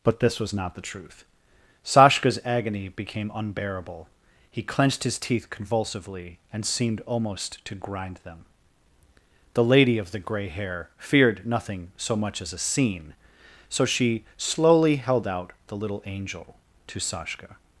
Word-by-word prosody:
But 115 0 +2
this 120 -1 +2
was 105 -2 -4
not 95 -3 -5
the - - -13
truth. - - -13 0.6
Sashka's 135 -2 +8
agony 115 -5 -2
became 105 0 -7
unbearable. 95 -6 -7 0.4
He - - -8
clenched 140 -1 +1
his 125 -3 -1
teeth 115 -2 -3
convulsively, 100 -5 -5
and 110 0 -7
seemed 115 -1 0
almost 115 -6 -5
to - - -9
grind 95 -2 -9
them. 85 -3 -17 1.1
The 120 - +4
lady 125 -1 +7
of 100 -6 -6
the 110 - -7
grey 100 +1 -6
hair 90 -4 -7
feared 120 -10 +4
nothing 110 -6 -4
so 115 - -2
much 105 -2 -4
as 90 -1 -7
a - - -12
scene, 90 - 0 0.6
so - - +2
she 115 -3 +1
slowly 160 -2 +5
held 125 -5 0
out 90 -1 -6
the 105 - -10
little 105 0 -6
angel 100 -1 -10 0.3
to - - -10
Sashka. - - -6
105 Hz, 150 wpm, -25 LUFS, 95-120 Hz, 1.1 s, Sashka's